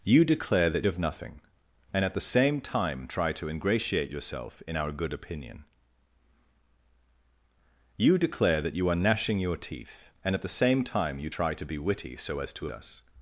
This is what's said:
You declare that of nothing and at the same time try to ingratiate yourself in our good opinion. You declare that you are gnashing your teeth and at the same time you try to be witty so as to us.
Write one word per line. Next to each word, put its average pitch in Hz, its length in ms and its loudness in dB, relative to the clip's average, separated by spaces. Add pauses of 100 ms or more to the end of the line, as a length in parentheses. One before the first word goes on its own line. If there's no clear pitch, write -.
You 139 220 8
declare 98 460 4
that 80 140 0
of 87 140 2
nothing - 420 -6 (540)
and 98 100 2
at 95 80 -2
the 98 80 -2
same 139 400 2
time 78 460 -4
try 82 260 -2
to 78 160 -6
ingratiate 82 640 0
yourself 65 560 -8
in 80 100 -6
our 76 140 -2
good 73 220 -4
opinion. 71 520 -10 (2250)
You 160 220 6
declare 95 420 4
that 78 140 -2
you 90 140 2
are 85 80 4
gnashing 104 420 2
your 90 180 -2
teeth - 540 -12 (140)
and 95 100 0
at - 80 -4
the 92 60 -4
same 127 340 2
time 78 360 -2
you 76 120 -4
try 80 260 -2
to 78 120 -8
be 73 120 -4
witty 71 380 -4
so 71 240 -4
as 67 140 -4
to - 140 -8
us. - 340 -10 (180)